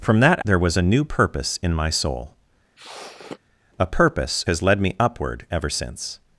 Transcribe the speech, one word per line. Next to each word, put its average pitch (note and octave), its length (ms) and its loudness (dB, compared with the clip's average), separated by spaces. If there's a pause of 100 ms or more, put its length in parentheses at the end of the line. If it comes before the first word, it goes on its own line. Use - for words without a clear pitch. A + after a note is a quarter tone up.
From A2 200 4
that C#3+ 240 4
there G2 120 4
was F2 200 2
a F2+ 40 2
new A2 220 4
purpose - 580 -2
in E2+ 120 0
my D#2 160 0
soul, C2+ 460 -4 (1400)
a F#2+ 80 2
purpose - 600 0
has F2 180 0
led G2 180 4
me F#2+ 180 -2
upward B1 520 -2
ever D#2+ 180 -4
since. - 500 -10 (180)